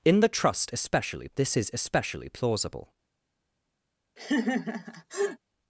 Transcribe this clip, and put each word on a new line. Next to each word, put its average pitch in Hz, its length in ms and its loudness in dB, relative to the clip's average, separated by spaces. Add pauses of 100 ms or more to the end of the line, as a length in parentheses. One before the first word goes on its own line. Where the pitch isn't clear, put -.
In 185 160 8
the 226 80 6
trust - 440 0
especially - 640 -4
this 135 220 0
is 110 160 2
especially - 560 -2
plausible. - 640 -4 (2750)